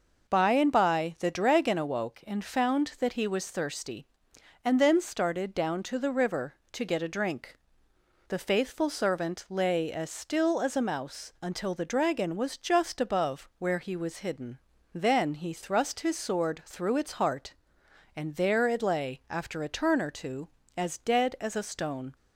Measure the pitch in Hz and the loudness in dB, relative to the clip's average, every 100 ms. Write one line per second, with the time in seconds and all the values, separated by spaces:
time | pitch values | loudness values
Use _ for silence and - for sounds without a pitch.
0 | _ _ _ 190 190 254 294 247 180 160 | _ _ _ 4 6 6 6 6 4 4
1 | 165 165 175 170 220 320 254 180 147 123 | 0 0 -2 2 4 4 4 0 0 -2
2 | 117 - - 202 - - 247 269 294 - | -2 -8 -8 -8 -2 0 2 2 0 -2
3 | 247 233 214 190 185 - 147 - - 113 | -2 0 -2 -2 -4 -4 -4 -6 -10 -12
4 | - _ _ - - _ 247 254 285 330 | -14 _ _ -20 -20 _ 0 4 6 6
5 | - - 175 175 196 190 160 175 190 254 | 2 -2 0 0 -4 0 0 -2 -4 -4
6 | 277 262 247 165 127 _ _ - 220 165 | -2 0 0 0 -6 _ _ -8 -2 -2
7 | 165 196 202 143 - - _ _ _ _ | -2 -2 -2 -4 -10 -20 _ _ _ _
8 | _ _ _ 185 - 202 254 - 208 - | _ _ _ -6 2 2 2 0 -2 2
9 | 202 175 170 180 - 190 185 175 160 - | 0 0 -2 -6 -6 0 2 2 0 -4
10 | 160 - - 302 330 302 254 269 226 147 | -8 -10 -4 2 2 2 0 0 0 -2
11 | 135 - - _ 180 175 202 175 165 247 | -6 -12 -16 _ -8 -4 -4 -4 -2 0
12 | 320 269 180 175 269 - - 349 226 - | 2 0 -2 -2 -4 -6 2 2 2 -4
13 | 233 190 151 139 - _ 180 180 196 180 | 0 2 0 -2 -14 _ -2 -2 -2 -4
14 | 165 - 196 156 123 127 _ _ _ 175 | -4 -4 -8 -6 -10 -12 _ _ _ -2
15 | 208 262 156 147 175 160 - 196 269 - | 2 4 2 -2 -6 -8 0 0 0 -2
16 | 330 320 - 180 165 160 - - 180 262 | -2 -2 -2 0 0 -2 -12 -4 0 0
17 | 294 - 180 135 - _ _ _ _ - | -2 0 0 0 -10 _ _ _ _ -20
18 | _ - 156 151 185 220 240 233 214 160 | _ -8 -8 0 2 4 2 2 2 0
19 | 135 131 _ 170 - 160 151 - 320 302 | -2 -8 _ -6 -6 -6 -6 0 2 2
20 | 151 - 139 131 160 _ _ - 175 - | 0 -6 -8 -6 -10 _ _ -4 -4 -2
21 | - 240 254 - 220 214 208 - 156 135 | 2 4 2 -2 -4 -4 -6 -6 -6 -4
22 | 131 - _ | -8 -14 _